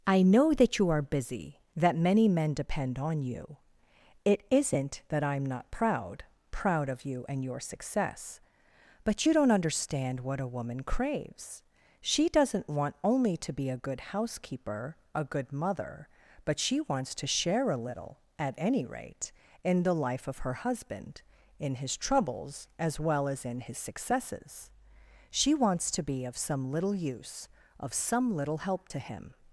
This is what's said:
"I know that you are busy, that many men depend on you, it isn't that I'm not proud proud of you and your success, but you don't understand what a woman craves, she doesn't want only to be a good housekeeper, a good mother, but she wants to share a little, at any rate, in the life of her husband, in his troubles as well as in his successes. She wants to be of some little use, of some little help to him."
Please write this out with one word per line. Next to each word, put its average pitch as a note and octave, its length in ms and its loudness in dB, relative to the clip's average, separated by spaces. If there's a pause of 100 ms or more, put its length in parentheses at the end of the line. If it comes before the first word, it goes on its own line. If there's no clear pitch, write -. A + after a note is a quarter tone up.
"I F#3+ 160 8
know B3 300 8
that - 260 6
you F#3+ 100 4
are D3+ 140 4
busy, C3+ 560 -4 (160)
that E3+ 200 4
many F#3+ 320 6
men D#3+ 280 2
depend C3 420 -2
on D3+ 240 -2
you, B2+ 360 -8 (680)
it G3+ 240 4
isn't F3 600 2
that D3 140 0
I'm C#3+ 220 0
not B2+ 240 -6
proud A#2 540 -2 (260)
proud D#3 400 0
of B2+ 160 -8
you B2+ 240 -6
and C3+ 140 -4
your B2+ 160 -6
success, - 800 -6 (640)
but A3 240 2
you D#4+ 80 6
don't C#4+ 180 6
understand C#3 720 0
what C3 180 -4
a C3 80 -4
woman A#2+ 360 -6
craves, - 800 -4 (360)
she - 300 0
doesn't C#4 400 2
want C#3+ 340 0
only A3+ 360 2
to - 160 -8
be C3+ 160 -2
a B2+ 80 -4
good C3 220 -6
housekeeper, - 960 -6 (180)
a D#3 100 0
good C3+ 260 -6
mother, D3+ 580 -4 (360)
but D3+ 140 0
she C#4 220 0
wants C3+ 340 -4
to - 120 -6
share G#3+ 440 0
a C#3 60 0
little, - 440 -10 (180)
at C#3 200 -2
any G3 260 2
rate, - 480 -12 (320)
in F3+ 180 4
the F3 120 4
life B2+ 320 0
of C3+ 120 -8
her B2+ 140 -2
husband, - 680 -6 (360)
in C3+ 180 -2
his B2+ 200 -6
troubles C#3 720 -2 (100)
as D#3+ 220 -2
well D3+ 260 2
as C#3 200 -4
in A#2+ 140 -6
his D3 180 -10
successes. - 920 -6 (600)
She C#4+ 240 2
wants G#3+ 380 2
to F3+ 100 -2
be C3 240 -4
of B2 100 -10
some C3+ 340 -2
little F3+ 240 0
use, C3+ 540 -6 (300)
of - 160 -8
some A#3+ 420 0
little D3 220 -2
help F#3 300 -2
to - 120 -10
him." - 360 -10 (180)